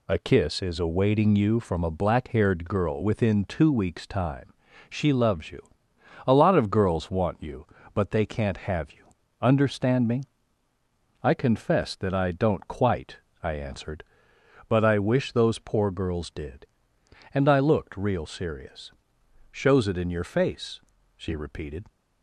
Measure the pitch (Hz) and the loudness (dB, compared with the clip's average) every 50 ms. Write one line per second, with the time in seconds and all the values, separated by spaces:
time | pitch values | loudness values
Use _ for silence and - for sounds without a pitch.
0 | _ - 85 85 _ - 135 120 - 95 - - 98 90 85 85 87 82 82 90 | _ -2 -2 -2 _ 4 4 4 4 2 -4 -4 -6 -6 -4 -2 -2 -2 0 2
1 | 98 104 107 104 107 104 104 101 101 104 110 117 - - 98 85 85 82 78 - | 2 2 2 4 4 4 4 4 4 2 0 0 -2 -4 -4 -2 -2 -4 -4 -2
2 | 101 104 113 127 - - - 113 104 98 95 82 85 85 101 95 90 80 71 71 | 0 0 0 0 -2 0 0 2 2 2 2 0 -4 -4 -2 -2 -2 -2 -4 -2
3 | 87 104 104 - 123 113 107 101 95 - - - 160 156 143 113 95 90 - - | -2 -2 0 2 2 2 2 2 0 -4 0 2 2 2 4 0 -2 -4 -6 -10
4 | - _ - 98 90 80 69 62 - - _ _ _ _ - - - _ - - | -16 _ -6 -4 -4 -4 -6 -10 -16 -20 _ _ _ _ -20 -20 -20 _ -10 -2
5 | - 151 135 123 120 113 101 80 78 - - - - _ _ _ _ _ _ _ | 0 0 2 4 2 2 0 -2 -6 -14 -16 -18 -20 _ _ _ _ _ _ _
6 | _ - - - - - 131 139 156 185 196 160 117 101 95 110 101 92 82 80 | _ -20 -20 -6 2 4 6 6 6 6 6 4 2 4 2 4 4 4 2 -2
7 | - - 95 95 90 82 71 - - 78 69 76 - _ - - - - _ 110 | -4 -4 -2 -2 -2 -2 -4 -8 -12 -12 -12 -12 -16 _ -20 -20 -20 -6 _ -4
8 | 101 - - 110 107 - - - 107 101 90 - - - 95 82 76 - - _ | -2 0 0 -2 -2 -2 -4 -4 -2 -4 -4 -6 -6 -4 -4 -4 -4 -8 -14 _
9 | _ _ _ _ _ _ _ _ 113 123 139 135 139 131 - - - 127 127 127 | _ _ _ _ _ _ _ _ 2 2 4 4 2 -2 -2 -4 -2 0 0 2
10 | 120 113 120 139 139 _ _ _ _ _ _ _ _ _ _ _ _ _ _ _ | 0 0 -2 -4 -6 _ _ _ _ _ _ _ _ _ _ _ _ _ _ _
11 | _ _ _ _ - 123 165 - - 123 113 - - - 170 120 73 - - _ | _ _ _ _ 0 0 0 2 2 0 0 0 0 -2 0 0 0 -4 -8 _
12 | - 92 90 95 92 90 87 - 117 110 98 78 - - - - 127 123 107 - | -4 -2 -2 0 -2 -2 -2 0 0 0 0 -2 -6 -14 -2 0 2 2 2 0
13 | - - - - _ _ _ _ - 82 78 73 71 67 67 - - - 78 - | -4 -16 -20 -20 _ _ _ _ -6 -6 -6 -6 -8 -10 -10 -12 -12 -12 -12 -14
14 | - _ _ _ _ _ _ _ _ _ _ - - _ 113 110 107 110 107 104 | -16 _ _ _ _ _ _ _ _ _ _ -20 -4 _ 0 2 4 4 2 2
15 | 98 104 117 139 - - - 120 117 113 110 - _ - - 110 104 101 92 98 | 2 0 0 0 -2 -2 0 2 2 2 0 -2 _ -4 -2 0 0 0 -2 -4
16 | 95 90 87 87 80 - _ 78 76 67 65 - - _ _ _ _ _ _ _ | -4 -4 -4 -4 -6 -8 _ -10 -12 -12 -14 -18 -20 _ _ _ _ _ _ _
17 | _ _ - - - - - 139 143 147 143 135 135 151 151 101 - _ - 95 | _ _ -20 -20 -20 -6 -2 2 4 4 4 4 4 2 2 0 0 _ -10 -4
18 | 98 104 95 87 78 - - - 92 82 73 67 82 - - - - - _ _ | -2 -2 -2 -2 -4 -8 -10 -8 -8 -8 -8 -10 -14 -18 -20 -20 -20 -20 _ _
19 | _ _ _ _ _ _ _ - - _ - - - 135 143 139 104 101 92 87 | _ _ _ _ _ _ _ -20 -20 _ -16 0 2 4 4 4 4 2 -2 -2
20 | 90 87 87 85 87 - - 175 185 151 - - - - - - _ _ _ _ | -4 -4 -4 -4 -6 -2 0 0 0 0 -2 -8 -14 -16 -16 -18 _ _ _ _
21 | _ _ _ _ - - 80 76 73 71 - - 82 71 78 92 107 - _ _ | _ _ _ _ -8 -8 -6 -6 -8 -10 -10 -12 -12 -10 -10 -12 -12 -14 _ _
22 | _ _ _ _ | _ _ _ _